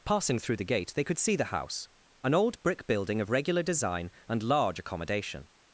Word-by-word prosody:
Passing 190 - +2
through 115 0 -2
the 100 - -4
gate 90 -1 0
they 145 - +2
could 165 +3 -2
see 215 - +4
the - - -1
house, - - -3 0.4
an 130 +3 +3
old 215 +7 +3
brick 175 0 0
building 105 +1 +1
of 105 +1 -4
regular 170 +8 +2
design 95 - 0 0.2
and 115 -1 -1
large 115 - +2
accommodation. 105 -1 -5
130 Hz, 200 wpm, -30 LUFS, 105-175 Hz, 0.4 s, see